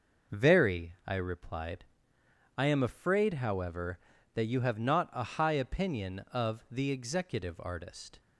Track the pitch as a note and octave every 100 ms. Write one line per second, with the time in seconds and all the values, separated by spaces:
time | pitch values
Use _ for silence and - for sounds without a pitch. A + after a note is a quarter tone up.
0 | _ _ _ G#2+ C3+ F#3 A#2 F2 E2 F2
1 | - F#2+ F2+ F2 - E2+ E2 F2+ - _
2 | _ _ _ _ _ - C#3+ C#3+ B2 -
3 | F3 G3+ G#3+ D#3+ A#2+ G2 F2+ E2+ F2 F2+
4 | - - _ - A2+ B2+ B2+ G#2+ A#2+ E3
5 | D#3+ B2 A#2 - D#3+ D3+ B2 - F#3+ B2
6 | F#2+ F#2+ - B2+ A2+ A2 - A#2+ C#3 C3+
7 | A#2+ F3 F3 A2 F2+ E2 F2+ F2 E2 -
8 | - - _